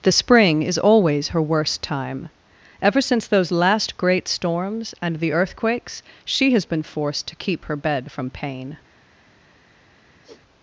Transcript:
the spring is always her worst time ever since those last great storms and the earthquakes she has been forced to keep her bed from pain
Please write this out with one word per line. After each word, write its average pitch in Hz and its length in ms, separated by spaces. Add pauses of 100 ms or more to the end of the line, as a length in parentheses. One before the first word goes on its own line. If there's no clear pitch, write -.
the 190 80
spring 180 540
is 160 160
always 170 500
her 165 120
worst 156 420
time 135 460 (520)
ever 208 200
since 233 260
those 190 240
last 185 460
great 180 320
storms 190 760
and 170 160
the 160 140
earthquakes 220 720 (200)
she - 280
has 208 140
been 156 180
forced 147 440
to - 80
keep - 300
her 151 100
bed 147 360
from 127 200
pain 135 480 (1900)